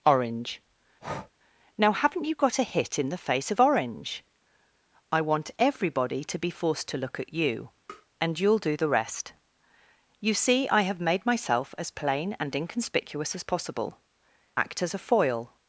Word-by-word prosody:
Orange, 120 -5 +2 1.1
now, 210 0 +6
haven't 295 - +1
you 320 +1 -1
got 270 -4 +2
a 260 - +4
hit - - -1
in 140 -2 0
the 180 - -4
face 135 +1 -1
of 210 - -1
orange? 250 - +3 0.9
I 160 0 +4
want 155 0 -1
everybody 170 - +1
to 175 - -5
be 175 +1 -2
forced 165 -3 -2
to 145 - -3
look 130 -1 -6
at - - -8
you, 155 -8 -1 0.5
and 165 0 0
you'll 205 +4 +5
do 155 -7 -1
the 155 0 0
rest. 110 - 0 0.9
You 215 +1 +2
see 255 +5 +4
I 215 -5 +6
have 195 -2 -2
made 175 +5 +1
myself 140 - +1
as 170 - -5
plain 150 +8 -2
and 140 - -4
inconspicuous 155 -2 -2
as 185 - -7
possible, 180 -1 -4 0.5
act - - -1
as 175 0 -1
a - - -2
foil. 125 - +1
170 Hz, 165 wpm, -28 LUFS, 145-215 Hz, 1.1 s, now